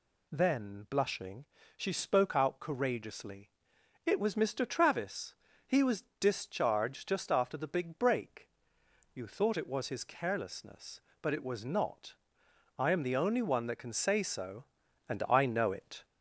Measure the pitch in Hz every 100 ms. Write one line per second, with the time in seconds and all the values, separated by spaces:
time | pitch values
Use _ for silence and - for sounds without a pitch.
0 | _ _ _ 147 180 131 101 101 104 139
1 | 131 - 95 104 - _ - - 196 175
2 | - 196 196 147 135 - - 127 131 120
3 | 107 - 104 98 98 _ _ _ _ _
4 | - - 208 208 214 - 240 - 330 160
5 | 101 - - _ _ _ _ 269 262 208
6 | _ _ 196 196 - - 123 107 117 139
7 | - 190 - 143 123 143 147 175 170 160
8 | 247 160 - - - _ _ _ _ _
9 | _ - 113 - 214 202 135 135 120 127
10 | - - 175 196 95 - 101 - - -
11 | _ _ 156 143 127 117 117 180 123 -
12 | - - _ _ _ _ _ - 135 180
13 | 127 127 180 240 208 123 117 117 120 113
14 | - 208 185 - 92 104 - _ _ _
15 | - 104 - 127 135 117 110 92 _ -
16 | - _